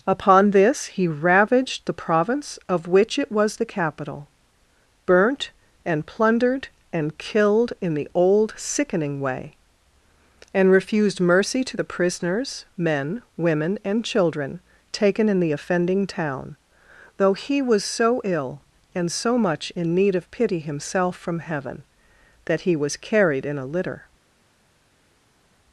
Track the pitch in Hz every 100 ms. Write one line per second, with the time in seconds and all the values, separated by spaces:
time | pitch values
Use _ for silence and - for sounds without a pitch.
0 | - 190 - 185 202 196 202 294 - -
1 | 175 147 175 185 214 254 262 - - 170
2 | - 165 170 285 - - - 180 170 185
3 | 226 - 277 214 208 - 226 202 160 -
4 | 151 147 147 _ _ _ _ _ _ _
5 | - 180 214 277 - _ _ _ - 156
6 | - - 220 233 247 262 - _ _ 170
7 | 151 - - 214 208 214 240 - 180 147
8 | - - 185 208 220 - - - 294 180
9 | 147 139 135 127 143 _ _ _ _ _
10 | _ _ _ _ - 196 190 190 190 214
11 | 208 180 175 180 202 254 262 196 160 -
12 | 180 - 175 196 277 - - - 165 147
13 | 139 233 _ - 165 156 156 208 196 220
14 | 220 233 170 151 135 170 _ _ _ -
15 | 208 196 214 190 165 151 - 175 175 190
16 | 190 - 156 135 139 147 _ _ _ -
17 | - - 196 196 - 277 254 208 - -
18 | 226 254 202 165 131 139 _ _ _ 185
19 | 175 - 233 247 202 147 - - 170 175
20 | 202 185 - - 226 170 151 147 - 190
21 | 180 - - 170 156 151 135 - - _
22 | _ _ _ _ - 160 185 160 147 -
23 | - 214 185 135 143 143 131 170 160 -
24 | - _ _ _ _ _ _ _ _ _
25 | _ _ _ _ _ _ _